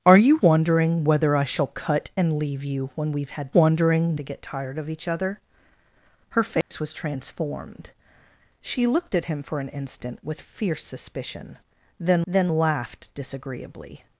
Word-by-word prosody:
'Are 185 +1 +12
you 275 +10 +7
wondering 165 0 +5
whether 150 -1 +4
I 140 - +3
shall 140 +1 0
cut 150 +1 -2
and 165 -5 +2
leave 140 -2 -3
you 135 -1 -4
when 155 0 -2
we've 145 -2 -4
had 145 -2 -8
wondering 165 0 +5
to 145 - -6
get 140 +1 -10
tired 135 0 -7
of 155 0 -6
each 160 +2 -8
other?' 190 +4 -2 0.9
Her 230 - +3
face 225 -6 -3
was 155 0 -3
transformed; 150 +1 -6 0.7
she 245 -2 0
looked 330 - 0
at 175 - +1
him 150 -4 -4
for 150 0 -4
an 135 - -6
instant 135 -3 -8
with 155 0 -6
fierce 175 -3 -4
suspicion, - - -8 0.4
then 175 -1 +3
then 185 -1 +2
laughed 160 -6 -1
disagreeably. 135 -2 -9
155 Hz, 160 wpm, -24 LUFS, 145-170 Hz, 0.9 s, Are